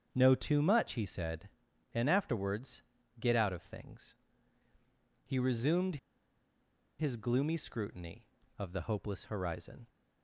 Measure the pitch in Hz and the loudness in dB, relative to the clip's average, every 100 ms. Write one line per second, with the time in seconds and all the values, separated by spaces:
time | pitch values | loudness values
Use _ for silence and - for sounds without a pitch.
0 | _ 127 131 131 - 147 156 226 - - | _ 6 6 6 4 2 4 4 2 -4
1 | 101 - 82 82 - _ _ _ _ 117 | -4 -2 -4 -4 -8 _ _ _ _ -2
2 | 127 190 - 107 98 104 131 - _ _ | 2 0 0 -2 0 -2 -4 -10 _ _
3 | _ - 120 120 104 87 - 98 104 110 | _ -2 2 4 2 -2 -8 -14 -12 -16
4 | - - _ _ _ _ _ _ _ _ | -16 -20 _ _ _ _ _ _ _ _
5 | _ _ _ 131 127 117 131 175 185 151 | _ _ _ 0 2 2 2 2 0 -4
6 | _ _ _ _ _ _ _ _ _ - | _ _ _ _ _ _ _ _ _ -4
7 | 151 117 120 123 151 165 - 117 104 90 | -4 -2 0 2 2 -2 -4 -4 -6 -6
8 | 85 - _ _ _ - 92 90 - 104 | -10 -10 _ _ _ -8 -4 -4 -2 -2
9 | 107 98 - 104 90 82 - - 117 _ | -2 -6 -4 -2 -2 -4 -8 -14 -18 _
10 | _ _ | _ _